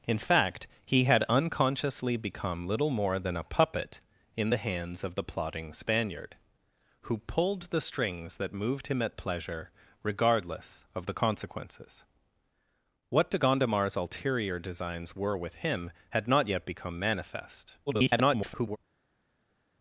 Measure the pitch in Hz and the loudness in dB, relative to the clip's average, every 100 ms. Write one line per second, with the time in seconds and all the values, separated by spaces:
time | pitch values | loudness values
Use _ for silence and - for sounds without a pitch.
0 | - 110 - 175 95 - - - - 131 | 0 -2 6 6 6 -2 -14 -18 2 4
1 | 127 117 - 123 160 - 131 135 143 - | 8 6 8 4 4 2 2 2 -2 -2
2 | 127 120 104 - 95 85 87 110 151 117 | -2 0 -2 -2 -2 -2 -2 0 2 2
3 | 101 95 92 87 - - 160 - - - | 2 2 0 -2 -2 2 2 2 -6 -12
4 | _ _ _ - 107 120 113 87 85 87 | _ _ _ -2 0 0 -2 -4 -6 -6
5 | - 95 90 - 80 80 80 - - 110 | -6 -6 -6 -6 -6 -6 -10 -8 0 0
6 | 110 76 - - _ _ _ _ _ _ | 0 -6 -12 -18 _ _ _ _ _ _
7 | - 110 - - 180 196 175 165 - - | -6 -6 -2 0 0 -2 -4 -4 -4 -2
8 | 110 87 82 - 95 98 110 139 - 131 | -2 -4 -10 -6 -6 -2 -2 -4 -2 -2
9 | 113 - 98 87 82 82 80 _ - _ | -2 -4 -4 -4 -4 -8 -10 _ -20 _
10 | 104 101 117 117 87 80 - - - 92 | -6 2 4 4 0 -10 -10 -16 -10 -6
11 | 87 - 113 104 - - - - - - | -6 0 0 0 -6 -10 -12 -14 -18 -20
12 | _ _ _ _ _ _ _ _ _ _ | _ _ _ _ _ _ _ _ _ _
13 | _ 135 - 185 135 135 127 104 101 98 | _ 2 2 2 4 4 2 2 2 0
14 | 87 - 139 127 101 90 87 87 87 85 | -4 -4 -2 -2 -2 -4 -6 -6 -6 -6
15 | 85 95 101 98 85 - 165 110 87 - | -8 -4 -2 -2 -4 -4 -4 -2 -6 -12
16 | _ 113 104 139 113 92 - 85 90 85 | _ -4 2 2 2 -2 -4 -8 -8 -2
17 | 101 104 - - - - - - - 123 | -2 -2 -4 -12 -12 -18 -18 -10 -4 2
18 | 127 117 135 123 101 - 117 104 _ _ | 2 6 4 4 0 -2 -4 -4 _ _
19 | _ _ _ _ _ _ _ _ | _ _ _ _ _ _ _ _